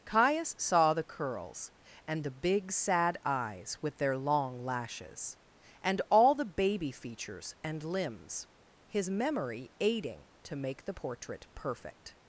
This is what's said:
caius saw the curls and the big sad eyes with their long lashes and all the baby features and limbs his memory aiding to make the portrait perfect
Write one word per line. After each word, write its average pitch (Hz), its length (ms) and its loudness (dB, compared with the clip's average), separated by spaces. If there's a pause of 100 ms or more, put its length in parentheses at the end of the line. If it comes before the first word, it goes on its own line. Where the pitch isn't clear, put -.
caius 285 520 4
saw - 360 6
the 160 100 2
curls 113 680 -6 (360)
and 156 160 -2
the 143 80 -2
big 185 400 0
sad 175 520 2
eyes 113 580 -2
with 151 160 -4
their 135 200 2
long 135 420 0
lashes 123 800 -6 (440)
and 190 280 0
all 240 260 8
the 277 100 -2
baby 190 460 0
features - 720 -10
and 156 200 -6
limbs 151 640 -6 (380)
his 196 240 -2
memory 190 680 -2
aiding 202 480 0 (160)
to - 120 -10
make 135 300 -6
the 196 80 -6
portrait - 640 -8
perfect - 600 -8 (120)